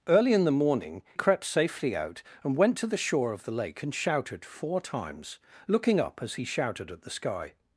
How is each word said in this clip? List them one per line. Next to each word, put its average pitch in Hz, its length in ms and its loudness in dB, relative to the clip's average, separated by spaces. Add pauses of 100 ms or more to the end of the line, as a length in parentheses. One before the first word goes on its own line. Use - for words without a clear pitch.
Early 226 260 6
in 190 120 6
the 143 140 4
morning 107 540 0
crept - 320 2
safely 156 500 0
out, 78 280 -6 (200)
and 135 140 2
went 226 220 6
to 226 100 -4
the 214 140 -2
shore 123 320 0
of 98 100 -8
the - 80 -8
lake 113 320 -4
and 147 100 -4
shouted - 520 -2
four 170 340 -6
times, 78 600 -8 (280)
looking 220 320 4
up - 240 -2
as 117 120 -8
he 127 100 -6
shouted 117 440 -4
at 87 120 -14
the - 100 -16
sky. 90 440 -8 (220)